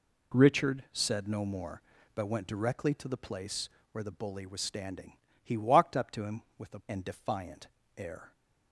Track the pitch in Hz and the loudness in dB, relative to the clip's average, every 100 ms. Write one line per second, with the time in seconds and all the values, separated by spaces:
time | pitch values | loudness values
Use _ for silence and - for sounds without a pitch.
0 | _ _ _ 123 139 - 139 135 - - | _ _ _ 8 8 8 -2 -4 -8 -4
1 | - 104 101 104 101 95 82 - _ - | -2 -2 -2 -4 -4 -4 -8 -12 _ -20
2 | - - 104 110 92 104 113 - 156 143 | -10 -6 -2 -4 -4 -2 -2 0 -2 -2
3 | 135 127 - 95 98 - - - _ 113 | -6 -8 -6 -8 -6 -8 -8 -14 _ -8
4 | 104 - 104 98 95 98 - 107 95 87 | -8 -8 -8 -8 -10 -6 -6 -6 -8 -10
5 | - - _ _ - 117 107 151 170 139 | -12 -20 _ _ -4 -2 8 8 8 -2
6 | - - 104 110 _ - 110 104 - 98 | -4 -6 -6 -8 _ -16 -14 -14 -10 -8
7 | 95 - - 101 87 - - _ _ - | -8 -8 -6 -6 -6 -14 -20 _ _ -12
8 | 90 80 - _ _ _ _ | -10 -12 -18 _ _ _ _